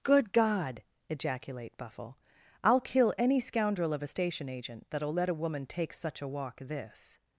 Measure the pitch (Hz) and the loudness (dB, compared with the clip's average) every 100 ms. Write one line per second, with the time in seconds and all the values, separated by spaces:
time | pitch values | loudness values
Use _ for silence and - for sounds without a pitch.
0 | - 277 226 233 220 208 143 120 _ _ | 6 4 6 2 4 2 -2 -8 _ _
1 | _ 156 156 127 - 127 117 - 117 - | _ -4 -2 -4 -6 -10 -10 -10 -12 -10
2 | 113 - _ _ _ _ 202 254 - 262 | -12 -12 _ _ _ _ 4 4 4 4
3 | 226 - 247 269 - 233 208 190 165 147 | 4 4 2 4 2 0 0 2 0 0
4 | 143 - 175 - 135 127 120 117 - 151 | -2 -2 -2 -2 -6 -8 -8 -12 -8 -4
5 | 151 170 180 160 160 147 135 - 170 - | -2 0 0 0 -2 -4 -6 -4 -4 -4
6 | 156 - 139 143 131 - 131 147 110 - | -6 -6 -6 -6 -6 -8 -8 -8 -8 -10
7 | - - _ | -10 -12 _